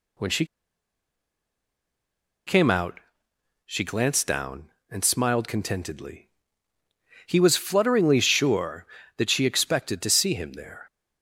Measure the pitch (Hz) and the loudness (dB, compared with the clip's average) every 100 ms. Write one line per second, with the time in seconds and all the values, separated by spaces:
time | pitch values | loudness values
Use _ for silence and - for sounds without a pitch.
0 | _ _ 98 - 165 _ _ _ _ _ | _ _ -4 -2 -4 _ _ _ _ _
1 | _ _ _ _ _ _ _ _ _ _ | _ _ _ _ _ _ _ _ _ _
2 | _ _ _ _ - 190 151 90 87 - | _ _ _ _ 2 4 6 4 0 -8
3 | _ _ _ _ _ _ _ - 101 107 | _ _ _ _ _ _ _ -8 -4 -2
4 | 131 143 - 69 65 67 78 _ _ 98 | 0 0 -2 -4 -6 -12 -18 _ _ -4
5 | - - 123 120 113 110 - 95 85 73 | -2 0 0 0 -2 -6 -4 -6 -6 -12
6 | 69 80 _ _ _ _ _ _ _ _ | -14 -16 _ _ _ _ _ _ _ _
7 | _ - - 180 180 - - 196 226 247 | _ -20 -2 4 4 2 0 2 2 4
8 | 160 135 - - 143 98 85 82 - - | 4 4 4 2 2 0 -2 -10 -18 -20
9 | - - 113 - 131 - - 156 - 95 | -20 -6 -2 0 0 0 0 -2 -2 -6
10 | 107 - 196 131 71 67 73 - - _ | 0 0 0 -4 -6 -12 -16 -18 -20 _
11 | _ _ | _ _